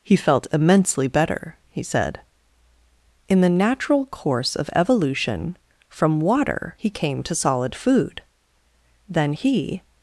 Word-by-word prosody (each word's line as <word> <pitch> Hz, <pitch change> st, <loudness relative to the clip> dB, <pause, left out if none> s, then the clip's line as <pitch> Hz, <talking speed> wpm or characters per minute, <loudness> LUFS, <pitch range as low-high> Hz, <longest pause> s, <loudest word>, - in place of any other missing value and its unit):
He 205 Hz, -1 st, +5 dB
felt -, -, +2 dB
immensely 160 Hz, -3 st, +4 dB
better, 160 Hz, +4 st, -2 dB
he -, -, -8 dB
said. -, -, -3 dB, 1.1 s
In 190 Hz, -1 st, +4 dB
the 180 Hz, -, +5 dB
natural 255 Hz, -, +2 dB
course 130 Hz, -, -3 dB
of -, -, -5 dB
evolution 170 Hz, -, 0 dB, 0.3 s
from 155 Hz, -3 st, 0 dB
water 235 Hz, -, 0 dB
he 220 Hz, -, -3 dB
came 160 Hz, -9 st, -4 dB
to 170 Hz, -, -5 dB
solid 130 Hz, -5 st, 0 dB
food. 255 Hz, +1 st, 0 dB, 0.9 s
Then 160 Hz, -6 st, 0 dB
he 190 Hz, -, -2 dB
175 Hz, 125 wpm, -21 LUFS, 150-205 Hz, 1.1 s, He